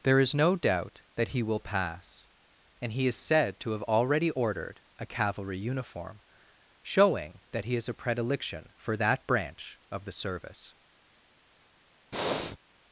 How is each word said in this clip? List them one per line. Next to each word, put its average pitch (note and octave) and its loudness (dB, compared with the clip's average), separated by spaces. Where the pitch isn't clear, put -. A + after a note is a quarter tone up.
There C3+ 6
is C3 4
no D#3 4
doubt F#2+ 0
that A#2 2
he B2 -2
will G#2+ 0
pass, F2+ -6
and A#2 -4
he B2+ 0
is B2 4
said C3+ 4
to A2+ -4
have G#2+ -2
already C3+ 4
ordered G#2 -2
a G#2+ -8
cavalry G2 -2
uniform, G#2 -8
showing A#2 2
that G#2 -4
he B2 -2
has A#2 -2
a A2+ -4
predilection A#2 -4
for - -4
that A2 2
branch F2+ -4
of G2 -8
the G2+ -8
service." - -6